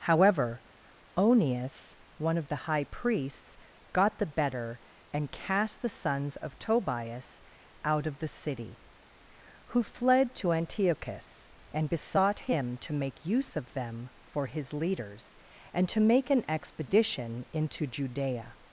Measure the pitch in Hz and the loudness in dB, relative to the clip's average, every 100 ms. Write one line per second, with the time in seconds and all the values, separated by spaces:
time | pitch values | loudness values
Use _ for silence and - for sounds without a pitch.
0 | - 165 190 175 120 117 - - - - | 4 6 6 6 -2 -4 -14 -20 -20 -20
1 | - - 208 247 147 123 127 - - - | -6 2 6 6 6 2 -2 -2 -2 -6
2 | - - 160 165 147 139 - 151 143 - | -20 -4 0 0 -2 -6 -2 -2 -2 -4
3 | 240 214 135 - - - - - - 180 | -2 0 -2 -8 -14 -18 -20 -20 -4 2
4 | 208 - 175 151 143 123 117 120 - - | 2 0 -4 0 -2 -2 -6 -10 -16 -20
5 | - 151 147 - - 196 214 - 240 - | -8 -4 -4 -6 -2 -2 -2 -4 -6 -2
6 | 156 139 143 - 143 - - 233 170 120 | -2 -2 -2 -6 -10 -8 0 0 2 -4
7 | 117 120 - - - - - - 151 151 | -6 -8 -8 -10 -14 -20 -20 -6 0 0
8 | 147 139 156 - - 135 107 - - - | 0 -4 -6 -4 -6 -6 -8 -12 -20 -20
9 | - - - - - - - 240 226 - | -20 -20 -20 -20 -20 -20 -2 -2 -2 0
10 | 254 254 254 - 180 160 165 - 185 - | 4 6 4 0 0 2 0 2 2 2
11 | - 101 - - - - - 156 156 165 | -4 -8 -8 -8 -10 -20 -8 -4 0 0
12 | - 202 196 208 - 160 123 123 - 147 | 2 4 2 0 0 0 0 -6 -4 -4
13 | 135 - 160 240 - 156 127 139 120 113 | -4 -6 -2 0 0 -4 -6 -6 -6 -8
14 | 123 - - 147 135 147 139 147 170 190 | -10 -14 -8 -4 -4 -4 -6 -4 -2 -2
15 | 104 104 - - - - - - 185 220 | -6 -12 -16 -18 -20 -20 -6 0 2 4
16 | 214 247 - 269 - 160 - - 139 208 | 6 6 4 0 2 -4 -4 -8 2 4
17 | 220 - 117 117 - 156 156 - 143 120 | 4 -2 -4 -6 -4 -2 -2 -2 -4 -2
18 | 135 123 135 123 - - - | -4 -2 -2 -2 -8 -18 -20